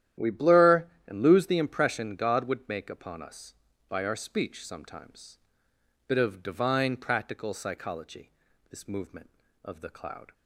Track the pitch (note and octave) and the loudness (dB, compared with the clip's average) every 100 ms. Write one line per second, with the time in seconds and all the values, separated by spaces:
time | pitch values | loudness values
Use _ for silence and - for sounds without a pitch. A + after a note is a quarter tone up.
0 | _ - A2+ G2 D3+ F3 E3+ E3+ E3+ _ | _ -4 -4 0 6 8 10 6 2 _
1 | - G2 C3+ F#3+ E3 F3 D3+ - C#3+ - | -12 2 6 6 6 0 0 0 0 0
2 | A2 F#2+ A2+ B2 B2 B2+ - G2+ - - | -8 -2 0 0 0 -6 -4 -8 -8 -14
3 | F#2+ E2 D2 - - _ _ _ _ F#2+ | -12 -12 -14 -18 -20 _ _ _ _ -4
4 | G2 A2+ - A3 - - - E2 D2 D#2+ | -4 -4 -4 -4 -4 -8 -14 -14 -14 -18
5 | - - - - _ _ _ _ _ _ | -18 -20 -20 -20 _ _ _ _ _ _
6 | - B2+ A#2 F#2+ F#2+ F2 B2 C3 C3 B2 | -2 0 0 -2 -10 -2 0 2 0 -4
7 | - A#2 - A#2 A2 G2 G2+ F2 - E2 | -2 -4 -4 -8 -8 -6 -8 -8 -8 -10
8 | D#2+ - - _ _ _ _ - - G2+ | -12 -18 -20 _ _ _ _ -18 -10 -8
9 | F2 - - _ _ _ G2+ E2+ E2+ - | -8 -14 -20 _ _ _ -14 -12 -14 -12
10 | - - - _ | -12 -12 -16 _